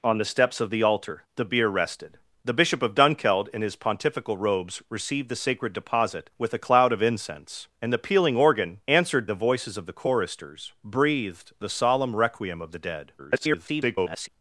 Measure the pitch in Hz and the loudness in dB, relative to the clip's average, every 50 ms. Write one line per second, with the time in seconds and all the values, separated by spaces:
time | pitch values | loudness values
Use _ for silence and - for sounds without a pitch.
0 | - 117 113 107 107 - - - 127 123 - - 117 98 110 110 110 107 107 101 | 2 0 0 0 -2 -2 2 2 2 2 2 -6 -4 -4 0 2 2 2 2 0
1 | - - 80 - _ _ _ - 120 92 123 120 117 107 95 92 85 - - - | -4 -10 -14 -14 _ _ _ -6 -4 -2 0 2 2 2 2 0 0 -2 -4 -14
2 | 85 80 - _ _ _ _ _ _ 123 117 135 170 - - 127 127 113 104 143 | -14 -18 -20 _ _ _ _ _ _ -4 2 2 2 2 2 0 -2 0 4 6
3 | 139 151 156 - - 110 98 95 101 - - 107 110 104 - _ - 113 104 - | 6 6 4 2 2 2 2 2 0 -4 -6 -6 -6 -6 -6 _ -4 -4 -4 0
4 | - 151 - 131 - - 107 90 104 104 101 92 90 90 - - - _ 113 104 | -2 -2 -2 -2 -6 -6 -4 -2 0 0 0 0 -2 -6 -12 -14 -12 _ -10 -10
5 | - - 139 143 135 117 127 - - 139 127 - 127 113 90 101 - - - 117 | -6 -6 -6 -6 -6 -6 -8 -4 -2 -2 -2 -2 -4 -6 -6 -8 -6 -2 0 0
6 | 113 98 - 82 - - _ _ 120 113 - 113 - - 127 127 127 123 117 98 | 0 0 -2 -10 -14 -14 _ _ -6 -4 -4 -6 0 4 6 6 6 6 2 2
7 | 110 117 117 104 - - 76 73 76 - - - - _ _ _ 117 117 120 113 | 2 0 0 -2 -6 -10 -12 -14 -14 -16 -16 -16 -16 _ _ _ -4 -2 -2 -2
8 | - - 196 196 175 151 123 117 143 156 143 107 95 85 87 101 _ - 143 170 | -2 2 2 4 4 4 4 6 6 6 6 4 -2 -4 -6 -12 _ 4 4 4
9 | 175 - - 131 107 87 87 85 110 120 127 120 - 107 90 104 85 90 85 - | 4 2 -2 -2 -2 -2 -4 -2 0 0 0 0 -4 -8 -10 -10 -10 -10 -14 -4
10 | - 131 131 117 92 - - - 85 71 73 - - - _ _ - 104 107 131 | -2 0 0 0 0 -2 -6 -14 -14 -16 -16 -18 -18 -20 _ _ -18 -6 0 2
11 | 143 151 151 135 110 95 85 - - - _ _ 104 95 - - 123 120 127 135 | 2 2 2 0 -4 -6 -8 -12 -20 -20 _ _ -8 -8 -2 0 2 2 2 2
12 | 135 123 110 107 113 113 - - 107 92 87 82 85 78 85 82 - 90 82 76 | 0 -2 2 2 2 0 0 -4 -6 -6 -6 -8 -10 -12 -12 -10 -8 -8 -8 -8
13 | 73 - _ - 69 71 - - - 156 151 - - - 151 151 131 120 113 - | -12 -16 _ -20 -4 -2 -2 -2 0 -2 -2 -2 -2 -6 -4 -2 -2 0 0 0
14 | 92 87 85 - - - _ _ | -2 -2 -4 -10 -12 -16 _ _